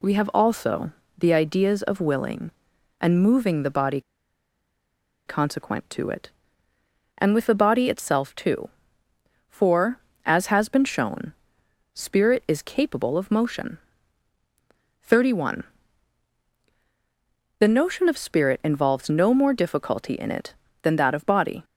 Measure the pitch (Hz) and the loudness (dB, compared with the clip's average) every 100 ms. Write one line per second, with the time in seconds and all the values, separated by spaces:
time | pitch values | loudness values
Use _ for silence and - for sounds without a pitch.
0 | 190 202 202 - 226 226 - 85 160 - | 0 0 0 2 2 0 -4 -4 -6 -12
1 | _ - 175 160 156 190 196 202 - 196 | _ -2 2 2 2 0 0 0 -2 -2
2 | 160 139 127 - 165 _ _ _ _ _ | -2 -2 -4 -8 -12 _ _ _ _ _
3 | 175 175 196 254 214 156 139 139 135 139 | 2 4 4 4 0 -2 -2 -2 -2 -4
4 | _ _ _ _ _ _ _ _ _ _ | _ _ _ _ _ _ _ _ _ _
5 | _ _ - - 147 - - - _ - | _ _ -10 -4 -2 -4 -8 -8 _ -8
6 | - - - _ _ _ _ _ _ _ | -6 -6 -12 _ _ _ _ _ _ _
7 | _ - 202 214 233 208 208 240 254 - | _ -2 0 2 2 4 4 4 0 -4
8 | - 139 135 - 170 127 - _ _ _ | -2 -2 -2 -6 -4 -4 -8 _ _ _
9 | _ _ _ _ _ - 190 170 202 254 | _ _ _ _ _ 0 2 2 0 -4
10 | _ _ - 165 - 202 214 269 269 - | _ _ 0 0 2 0 2 0 0 -2
11 | 110 - - - _ _ _ _ _ - | -4 -6 -12 -16 _ _ _ _ _ -16
12 | - 196 214 254 - 151 - - 294 123 | -4 0 2 0 -2 -4 -4 -4 -4 -2
13 | 117 160 190 214 233 - - 165 _ _ | -4 -4 -2 -2 -2 -6 -12 -14 _ _
14 | _ _ _ _ _ _ _ _ _ _ | _ _ _ _ _ _ _ _ _ _
15 | - 233 262 208 135 - - _ _ _ | 2 4 4 0 -4 -6 -12 _ _ _
16 | _ _ _ _ _ _ _ _ _ _ | _ _ _ _ _ _ _ _ _ _
17 | _ _ _ _ _ _ 214 233 349 - | _ _ _ _ _ _ 4 4 0 0
18 | 359 285 - 160 139 127 156 147 139 135 | 0 0 -2 0 2 0 -2 0 0 0
19 | - 156 196 254 277 254 - 147 - 98 | -2 0 2 2 2 0 -2 -2 -4 -6
20 | - - 110 - - _ _ _ 160 160 | -6 -8 -6 -8 -10 _ _ _ -2 2
21 | 135 147 - 202 165 - - | 0 0 0 0 0 -6 -16